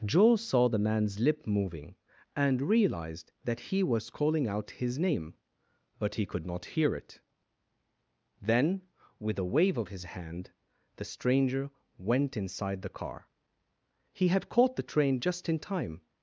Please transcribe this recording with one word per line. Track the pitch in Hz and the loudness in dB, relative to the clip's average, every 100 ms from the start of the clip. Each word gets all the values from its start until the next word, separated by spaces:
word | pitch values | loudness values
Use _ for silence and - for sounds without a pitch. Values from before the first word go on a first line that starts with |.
Joe | 104 147 220 | 2 6 6
saw | 226 - 127 123 | 4 2 4 4
the | 110 | 4
man's | 104 110 104 101 | 2 2 0 2
lip | 127 156 | 0 0
moving, | - 104 98 82 76 - _ - - | 0 0 0 -4 -12 -18 _ -20 -10
and | - 139 127 | -2 0 2
realized | 147 226 196 90 82 82 - _ | 2 2 2 0 -4 -8 -12 _
that | 123 117 - | -4 -4 -2
he | 190 | -2
was | 175 113 - | 2 0 -2
calling | - 147 156 117 | -2 0 2 0
out | 104 - | -2 -4
his | - 123 127 | -4 -4 0
name, | 185 117 78 - _ _ _ _ _ _ | 0 0 -4 -12 _ _ _ _ _ _
but | 107 | -4
he | - | -2
could | 101 95 | -2 -2
not | 82 87 - - | -4 -6 -4 0
hear | 143 | 0
it. | 76 - - _ _ _ _ _ _ _ _ _ _ _ _ | -2 -8 -20 _ _ _ _ _ _ _ _ _ _ _ _
Then, | 107 117 151 190 _ _ - _ | 2 2 2 -2 _ _ -20 _
with | 107 101 | -4 -2
a | |
wave | 92 123 196 139 | 0 2 2 0
of | 98 | -6
his | 95 | -8
hand | 90 92 82 85 90 _ _ _ _ - | -10 -10 -8 -8 -10 _ _ _ _ -12
the | |
stranger | 101 - 123 135 135 135 139 _ _ - | -10 -4 0 2 2 -2 -6 _ _ -8
went | 92 127 139 | 0 0 0
inside | 110 95 - 98 98 | -2 -4 -4 -4 -4
the | 95 | -6
car. | - 73 64 _ _ _ _ _ _ _ _ _ | -8 -8 -8 _ _ _ _ _ _ _ _ _
He | - 180 | 0 2
had | 185 - | 2 0
caught | - 254 | 2 2
the | 254 | 0
train | - 151 143 131 | -2 0 2 0
just | 175 175 - | -2 -4 -4
in | 160 | -4
time. | - 190 101 78 _ _ | -2 -4 -4 -8 _ _